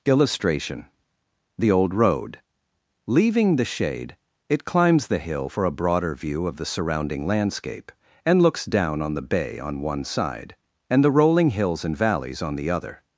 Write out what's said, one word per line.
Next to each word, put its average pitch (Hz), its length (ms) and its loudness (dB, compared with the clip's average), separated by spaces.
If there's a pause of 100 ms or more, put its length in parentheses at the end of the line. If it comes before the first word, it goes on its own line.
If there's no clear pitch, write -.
Illustration: 104 800 0 (720)
THE 110 100 2
OLD 92 240 4
ROAD 85 460 0 (640)
Leaving 208 520 2
the 120 80 0
shade, 62 500 -6 (340)
it 151 160 -2
climbs 170 400 2
the 92 140 -2
hill 76 280 -6
for 95 200 -2
a 80 100 -2
broader 87 400 0
view 80 320 -4
of 76 80 -6
the 78 100 -8
surrounding 78 600 -4
landscape, 101 640 -4 (340)
and 180 160 4
looks 170 220 2
down 78 380 0
on 76 140 -4
the 71 60 -4
bay 67 380 -4
on 71 220 -8
one 73 240 -4
side, 71 500 -6 (340)
and 131 140 4
the 143 80 6
rolling 160 380 4
hills 92 340 -2
and 80 140 -4
valleys 71 440 -2
on 76 140 -4
the 71 140 -4
other. - 320 -6 (160)